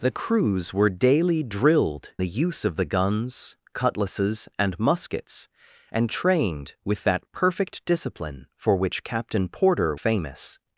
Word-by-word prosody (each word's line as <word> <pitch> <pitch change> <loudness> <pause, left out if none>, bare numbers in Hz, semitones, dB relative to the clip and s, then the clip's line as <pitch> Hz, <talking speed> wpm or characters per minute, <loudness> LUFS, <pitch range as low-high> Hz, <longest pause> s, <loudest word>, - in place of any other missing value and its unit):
The 130 - +3
crews 105 - 0
were 105 +2 +4
daily 155 - +3
drilled 110 - +2
the 95 - -1
use 155 - -1
of 80 - -1
the - - +1
guns, 105 +6 -1 0.2
cutlasses 105 +1 0
and 100 -3 +1
muskets - - -1 0.4
and 115 +1 +1
trained 115 - 0
with 105 +1 -2
that 90 -1 0
perfect 185 +1 -1
discipline 80 - -2
for - - +3
which 95 -1 -1
Captain 110 -5 -2
Porter 175 - +2
famous. 85 - -2
105 Hz, 135 wpm, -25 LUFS, 90-150 Hz, 0.4 s, were